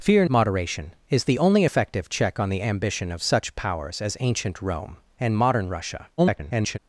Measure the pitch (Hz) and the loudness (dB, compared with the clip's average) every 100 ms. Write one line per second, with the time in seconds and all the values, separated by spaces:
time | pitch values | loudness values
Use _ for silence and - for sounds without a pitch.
0 | - 208 175 123 107 95 87 - 78 - | 4 4 6 4 4 0 -2 -6 -10 -16
1 | _ 135 - 123 175 208 170 - 107 104 | _ 0 2 4 4 6 4 2 0 -4
2 | - - 104 - 98 98 110 101 101 - | -6 -2 0 0 -2 0 -2 -2 -2 -4
3 | 90 85 - 117 - - 104 82 73 - | -6 -4 0 0 0 -6 -6 -4 -6 -6
4 | 104 - 127 117 104 87 95 85 90 - | -6 -2 -2 -2 -4 -4 -4 -4 -8 -16
5 | _ _ 120 107 123 123 92 87 - - | _ _ -2 2 2 2 -2 -6 -8 -12
6 | - - 185 196 76 117 107 - | -12 0 0 0 -4 -2 -2 -4